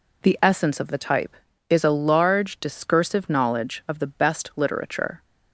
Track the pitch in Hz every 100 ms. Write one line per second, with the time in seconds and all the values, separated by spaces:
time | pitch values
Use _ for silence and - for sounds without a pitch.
0 | _ _ 196 - 190 190 160 - 147 143
1 | - 135 - _ _ _ _ 165 151 147
2 | 147 156 175 196 196 - 151 - - 165
3 | 175 208 185 147 120 120 117 - - 156
4 | 143 - 147 160 - - 143 - - -
5 | 50 170 _ _ _